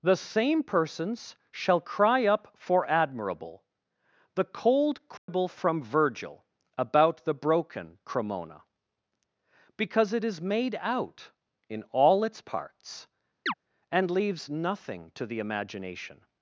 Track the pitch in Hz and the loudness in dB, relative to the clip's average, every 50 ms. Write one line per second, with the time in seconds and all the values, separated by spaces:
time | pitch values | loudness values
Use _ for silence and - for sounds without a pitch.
0 | - 175 190 165 - - - 214 226 277 320 320 - - - 175 160 151 - - | 4 4 2 2 2 -2 0 0 2 2 2 2 0 2 2 0 0 0 -4 -6
1 | 165 196 233 - - - - _ _ _ - - - - 180 170 - - - - | -4 -4 -6 -8 -10 -20 -20 _ _ _ -12 -4 2 4 4 2 2 -4 2 4
2 | 202 214 247 262 240 202 208 214 - - _ _ - - 180 180 139 - 156 165 | 4 4 4 4 4 4 2 2 0 -16 _ _ 0 2 2 2 4 4 2 2
3 | 160 143 131 117 104 95 87 76 82 82 82 - _ _ _ _ _ _ _ _ | 2 2 0 -4 -4 -4 -4 -6 -8 -14 -14 -18 _ _ _ _ _ _ _ _
4 | _ _ _ _ _ _ _ 190 185 _ - - - 226 262 285 294 302 277 - | _ _ _ _ _ _ _ -2 -2 _ -4 2 2 4 4 6 4 2 0 -4
5 | _ _ - - _ - 170 185 185 175 - - - 175 160 160 127 104 123 156 | _ _ -20 -18 _ -4 -2 -2 -2 -2 -4 -2 0 0 0 0 -4 0 2 2
6 | 156 139 113 - 95 78 73 - _ _ _ _ _ _ _ - 127 117 - 151 | 2 2 0 -6 -12 -12 -14 -18 _ _ _ _ _ _ _ -6 -4 2 4 4
7 | 156 165 165 - _ 160 147 135 - 151 160 170 160 _ - 101 87 80 85 _ | 4 4 2 -2 _ -4 -4 -2 0 2 2 2 0 _ -10 -12 -12 -12 -18 _
8 | _ - - 131 110 104 101 92 85 80 78 76 - _ _ _ _ _ _ _ | _ -4 -4 -2 -2 -2 -4 -6 -8 -10 -16 -20 -20 _ _ _ _ _ _ _
9 | _ _ _ _ _ _ _ _ _ _ _ _ _ _ _ - 214 - - 220 | _ _ _ _ _ _ _ _ _ _ _ _ _ _ _ -6 -6 0 2 2
10 | 226 185 214 233 196 226 196 156 170 190 202 226 247 254 208 - - 208 247 254 | 2 2 0 -2 -2 -2 -4 -4 -4 -2 0 0 0 -2 -4 -4 -4 -4 -2 -2
11 | 147 82 _ - - - _ _ _ _ _ _ _ _ 110 110 110 _ - 127 | -4 -6 _ -20 -20 -20 _ _ _ _ _ _ _ _ -10 -10 -10 _ 2 6
12 | 139 156 190 196 220 220 214 - _ - - 87 71 - _ _ _ - - - | 6 6 6 4 2 -2 -6 -10 _ -8 -8 -8 -8 -8 _ _ _ -18 -18 -18
13 | - _ _ _ _ _ _ _ _ - 988 _ _ _ _ _ _ _ - 185 | -18 _ _ _ _ _ _ _ _ -8 -8 _ _ _ _ _ _ _ 0 0
14 | 190 175 180 190 208 208 190 151 - - 147 160 165 175 202 196 - - 104 87 | 0 2 0 0 0 0 -2 -6 -8 -8 -6 -4 -4 -4 -6 -6 -8 -12 -12 -12
15 | 82 82 _ - 127 107 117 110 104 107 107 104 104 104 - 101 95 92 90 - | -12 -16 _ -10 -8 -6 -4 -6 -4 -4 -4 -4 -4 -6 -8 -10 -10 -10 -10 -12
16 | - - 76 _ _ _ _ _ | -14 -16 -18 _ _ _ _ _